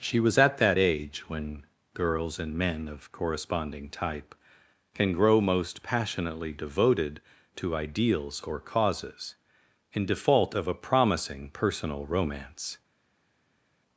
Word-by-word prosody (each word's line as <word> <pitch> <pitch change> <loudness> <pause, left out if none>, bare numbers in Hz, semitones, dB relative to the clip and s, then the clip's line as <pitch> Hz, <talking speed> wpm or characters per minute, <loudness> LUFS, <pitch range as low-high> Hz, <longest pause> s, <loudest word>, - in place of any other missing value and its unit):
She 120 -1 +1
was 115 +2 +4
at 140 +1 +7
that 105 -7 +5
age 75 -6 +1
when 75 -2 -8 0.3
girls 80 -1 -2
and 80 -2 -5
men 85 -3 -1
of 75 -2 -14
corresponding 75 -3 -4
type 75 -4 -6 0.6
can 100 -2 +2
grow 110 +5 +6
most 90 -2 0
passionately 85 -9 -3
devoted 75 - +1 0.4
to 85 -4 -3
ideals 75 -2 -1
or - - -6
causes - - -2 0.6
in 100 -2 -2
default - - +3
of - - -2
a - - -3
promising 85 - +1
personal 70 -1 -3
romance. 75 -4 -4
80 Hz, 120 wpm, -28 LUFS, 75-95 Hz, 0.6 s, at